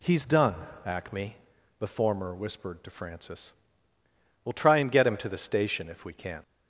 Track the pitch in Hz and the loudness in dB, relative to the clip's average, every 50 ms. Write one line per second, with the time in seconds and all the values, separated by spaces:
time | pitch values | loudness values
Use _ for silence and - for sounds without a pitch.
0 | - - 175 156 - - - 208 196 110 87 82 85 - - - - 98 90 90 | 2 2 2 2 4 4 6 6 6 4 2 -2 -12 -14 -16 -10 -8 -6 -6 -6
1 | - - - 98 101 104 - - _ _ _ _ _ _ _ _ 110 98 - - | -6 -6 -6 -6 -6 -6 -10 -16 _ _ _ _ _ _ _ _ -8 -6 -2 0
2 | 113 107 101 98 95 90 90 92 104 101 - - - 95 87 82 - 92 - - | 0 0 0 -2 -4 -8 -6 -6 -8 -8 -8 -8 -10 -10 -10 -10 -14 -20 -14 -12
3 | 90 85 85 82 - - 82 - - - _ _ _ _ _ _ _ _ _ _ | -12 -12 -12 -14 -14 -12 -12 -12 -12 -14 _ _ _ _ _ _ _ _ _ _
4 | _ _ _ _ _ _ _ _ _ 123 120 - - 156 151 151 143 127 135 135 | _ _ _ _ _ _ _ _ _ -8 -8 4 6 6 6 6 4 4 4 6
5 | 131 123 107 - - 107 95 - - - - 104 104 104 - - 82 82 85 - | 6 6 2 0 -6 -6 -6 -6 -6 -2 0 0 0 0 -2 -6 -8 -10 -14 -14
6 | - 90 85 - - 95 82 78 - _ _ _ _ | -14 -16 -16 -12 -10 -10 -10 -10 -14 _ _ _ _